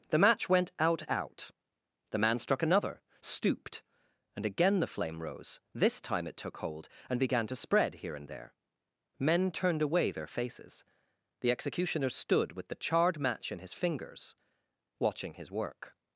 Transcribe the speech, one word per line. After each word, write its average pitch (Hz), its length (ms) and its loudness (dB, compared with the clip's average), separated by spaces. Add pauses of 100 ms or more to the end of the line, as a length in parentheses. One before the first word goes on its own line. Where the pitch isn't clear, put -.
The 151 100 4
match 208 300 4
went 180 300 6
out 160 300 2
out. 95 420 -4 (580)
The - 80 -2
man 110 220 4
struck - 220 0
another, 160 400 2 (200)
stooped, - 640 -2 (520)
and 104 100 -4
again 180 340 4
the 131 80 2
flame 82 340 -4
rose; 73 380 -8 (140)
this 160 280 0
time 87 260 -2
it 78 100 -8
took - 220 -8
hold 80 300 -6 (220)
and 123 100 0
began 123 280 0
to 127 80 -6
spread 131 400 0
here 87 200 -6
and 71 120 -10
there 58 260 -12 (680)
men 170 320 2
turned 170 300 0
away 147 300 2
their 80 160 -6
faces. - 580 -8 (560)
The 120 80 4
executioner 139 600 0
stood 98 440 0
with 90 120 -8
the - 80 -6
charred 170 440 2
match 131 320 -2
in 101 60 -4
his 87 160 -10
fingers, 92 640 -4 (640)
watching 101 340 -2
his 82 180 -12
work. 98 460 -8 (180)